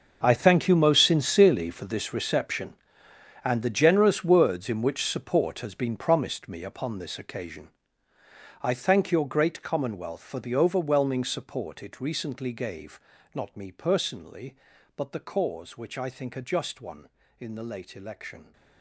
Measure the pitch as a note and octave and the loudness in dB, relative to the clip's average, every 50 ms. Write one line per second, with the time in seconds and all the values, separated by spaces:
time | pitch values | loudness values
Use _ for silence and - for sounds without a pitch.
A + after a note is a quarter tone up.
0 | _ _ _ _ - B2 A#2+ - - F#3 F3+ E3 - - F3+ E3+ D3+ D3+ D3 - | _ _ _ _ 4 4 4 6 6 4 4 6 4 4 4 6 6 6 6 6
1 | - - E3+ D3+ C3 - - - G3+ F#3 C#3 F2+ E2 E2+ E2+ - - F#2+ A2 G#2 | 4 4 4 2 2 2 6 8 8 8 6 2 -2 -6 -8 -10 -8 -6 -6 -6
2 | - - - A#2 - - - C#3 - - - - F#2+ F#2 - _ _ _ _ _ | -4 -4 -6 -6 -4 -2 -2 -2 -2 -2 -8 -8 -8 -10 -12 _ _ _ _ _
3 | - - - - - - - - - C3 B2 A#2 A2 B2 A2 - D3 D#3+ F#3 G3+ | -20 -20 -20 -20 -20 -20 -20 -6 -2 0 0 0 0 -2 2 6 6 6 6 8
4 | G#3+ G#3 - - - E3 F3+ F3+ D#3 G#2+ F2+ F2+ G2 - A2+ A2 A2+ C3+ - - | 4 4 4 2 4 6 6 6 6 4 2 -4 -4 -4 -4 0 0 -2 -2 -2
5 | - - - C3 B2 - - E3+ G2+ D#2 - - - G#2+ - - C3 A#2 A2+ - | -6 -4 -6 -6 -6 0 2 2 2 0 -4 -8 -10 -10 -6 -6 -4 -4 -4 -4
6 | - - E3 D#3 A2+ F#2 - - - - F#2 E2 F2 F#2+ _ - C#3+ B2 A2 F#2+ | 2 2 2 2 2 -4 -6 -10 -10 -12 -10 -10 -10 -10 _ -8 -8 -6 -6 -8
7 | F2 - - - - - - G2 F2+ E2 D#2 D#2 D2+ - _ _ _ _ _ _ | -8 -10 -10 -12 -12 -10 -10 -10 -10 -8 -12 -16 -18 -20 _ _ _ _ _ _
8 | _ _ _ _ _ _ - - - - - _ - B2+ B2+ - - - F#3+ G3+ | _ _ _ _ _ _ -20 -20 -20 -20 -14 _ -2 -2 -2 0 4 4 4 4
9 | F#3+ - F3 D#3+ D3 C3 - D3+ D#3 E3+ D#3+ - - - E3 D#3 C3+ A#2+ G#2 F2 | 4 2 0 0 0 0 0 2 2 2 0 -6 -6 -4 -2 -2 -2 -2 -4 -6
10 | F2 E2+ E2 - - - - B2+ G#2+ A#2+ A#2+ C3+ E3 F3+ F3+ F#3 E3 D3 D3 C#3+ | -8 -10 -10 -12 -12 -10 -10 -8 -4 -2 2 2 2 2 2 -2 0 2 2 2
11 | C#3 C3+ C3 B2+ B2 - - C3 - - - C3 G2+ D#2 D2+ - - - - - | 2 2 0 -2 -2 -4 -6 -8 -10 -8 -8 -8 -8 -8 -10 -12 -16 -16 -12 -8
12 | B2+ D3 D#3+ - - D3+ - - C3+ B2+ A#2 A#2 B2+ A2 F2 D#2 D#2+ D#2 - - | -6 -6 -6 -6 -6 -8 -8 -6 -6 -8 -6 -6 -8 -8 -8 -10 -14 -16 -18 -20
13 | _ _ _ _ _ _ _ D3 G#2 - _ G#2 G2 F#2+ - - - E3 F#3+ F3+ | _ _ _ _ _ _ _ -8 -8 -8 _ -12 -12 -12 -14 -6 0 2 2 2
14 | - - - F#2+ D#2+ D#2+ - F#2 A#2 C#3 - _ _ _ _ _ _ _ _ - | 0 -4 -8 -12 -16 -16 -16 -14 -14 -16 -16 _ _ _ _ _ _ _ _ -10
15 | C#3+ C3 - D3+ _ - - G3 F3+ B2+ E2 E2 F2 - - - A#2 G#2 - C#3 | -8 -8 -8 -12 _ -4 -2 -2 -2 -2 -4 -8 -14 -16 -14 -14 -12 -10 -8 -8
16 | B2+ C3 - - C3 B2 - C3+ B2+ - F3+ E3+ - - - - B2 F2+ D#2 D2 | -8 -8 -8 -8 -12 -10 -10 -10 -6 -4 -4 -4 -4 -4 -12 -12 -14 -14 -14 -14
17 | C#2+ _ _ _ _ _ _ _ B2+ A2+ A2 A2 A#2 A#2 A2 F#2+ F2+ - - G2+ | -20 _ _ _ _ _ _ _ -12 -10 -10 -10 -8 -8 -8 -10 -10 -14 -16 -14
18 | F#2+ G#2+ G#2 _ - - - E2 D#2 D2+ _ _ _ _ _ _ | -12 -14 -14 _ -14 -16 -16 -16 -20 _ _ _ _ _ _ _